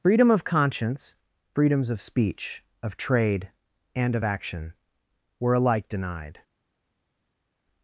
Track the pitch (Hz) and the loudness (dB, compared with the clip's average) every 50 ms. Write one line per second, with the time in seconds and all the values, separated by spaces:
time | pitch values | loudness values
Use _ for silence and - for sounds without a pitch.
0 | _ 180 214 233 247 233 226 185 - - 175 156 143 139 - - 113 110 135 139 | _ 4 6 6 6 6 4 2 0 0 0 2 2 2 0 -2 -4 -4 -4 -6
1 | - - _ _ _ _ _ _ _ _ _ 147 147 143 143 139 131 117 117 101 | -10 -18 _ _ _ _ _ _ _ _ _ 2 2 2 2 0 0 -2 -4 -6
2 | - - _ 127 113 98 - - - - - - _ _ _ _ - 107 - - | -6 -4 _ 0 0 0 -2 -6 -12 -14 -14 -16 _ _ _ _ -10 -10 -8 -8
3 | - - 131 120 113 107 101 95 95 - _ _ _ _ _ _ _ _ _ 127 | -2 0 2 2 2 2 0 -2 -4 -10 _ _ _ _ _ _ _ _ _ -2
4 | 123 123 117 117 104 104 101 95 - - - 82 80 80 - _ _ _ _ _ | -2 0 0 0 0 -2 -2 -4 -6 -10 -8 -8 -10 -10 -14 _ _ _ _ _
5 | _ _ _ _ _ _ _ _ 123 120 123 123 127 123 117 110 - _ 113 95 | _ _ _ _ _ _ _ _ -2 0 2 2 2 2 0 0 -4 _ -6 -6
6 | 95 90 85 82 78 76 76 - _ _ _ _ _ _ _ _ _ _ _ _ | -6 -6 -8 -8 -10 -14 -18 -20 _ _ _ _ _ _ _ _ _ _ _ _
7 | _ _ _ _ _ _ _ _ _ _ _ _ _ _ _ _ | _ _ _ _ _ _ _ _ _ _ _ _ _ _ _ _